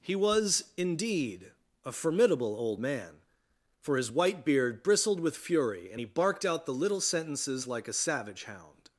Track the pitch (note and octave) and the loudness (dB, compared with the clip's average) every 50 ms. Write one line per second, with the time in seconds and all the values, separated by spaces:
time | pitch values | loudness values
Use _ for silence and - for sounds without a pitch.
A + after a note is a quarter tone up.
0 | _ - F#3+ G3 G3+ G#3 G#3+ A3 G#3+ G3+ - - - - _ - F3+ F3+ E3+ D#3 | _ -2 0 2 4 4 4 4 4 2 2 0 0 -4 _ -2 0 0 0 0
1 | G#3+ A#3 G#3 E3 C3+ A2 F#2 F2+ F#2 - - _ _ _ _ _ _ C3+ B2 - | 0 0 0 0 0 -2 -4 -10 -14 -20 -20 _ _ _ _ _ _ -10 -8 -2
2 | - E3 D#3 G3 A#3+ A3 E3+ B2+ A#2+ G#2+ G#2+ A2 A#2+ A2+ G#2 G2 A#2+ C3+ C#3+ B2 | -2 0 4 6 6 6 6 2 2 -2 0 0 0 -2 0 0 -2 -2 -2 -4
3 | F#2 E2 - - _ _ _ _ _ _ _ _ _ _ _ _ - - C#3+ C3 | -6 -10 -16 -20 _ _ _ _ _ _ _ _ _ _ _ _ -2 0 0 0
4 | B2 A2 A2+ D3+ F3+ F#3 G#3 F3 A#2+ D#3 C#3+ C3+ B2+ B2 A#2 G#2+ - G3 G#3 G3+ | 0 0 2 2 2 2 0 0 0 2 2 4 2 2 -2 -2 2 2 2 4
5 | - A3 G3+ F3 E3 D#3+ - - - - F3 D#3+ C3+ A2+ G2+ F2 E2+ F#2 G2+ A#2 | 4 0 0 0 0 -2 -2 -2 -4 0 2 2 2 0 -2 -6 -12 -12 -8 -8
6 | A#2 G#2 _ D#3+ F3+ G3 F#3+ - - F#3 E3 D#3+ - - C3 B2+ E3 G#3 G3+ F#3+ | -10 -4 _ 2 2 2 2 0 -2 -2 -2 -2 -2 -4 -2 0 0 0 0 0
7 | F3+ - F#3 E3 D#3+ D#3+ C#3+ C#3 - C#3 C3 C3 B2+ B2 B2 A#2 G#2+ A#2+ G#2+ - | 0 0 0 -2 -2 -2 -4 -4 -4 -4 -4 -4 -4 -6 -6 -6 -6 -4 -4 -2
8 | - E3 D3+ C3 G#2+ G#2 F#2+ - - A#2 G#2 F#2 E2 D2+ C#2+ _ _ - _ | 0 0 0 -2 -4 -8 -12 -12 -12 -12 -14 -14 -18 -20 -20 _ _ -20 _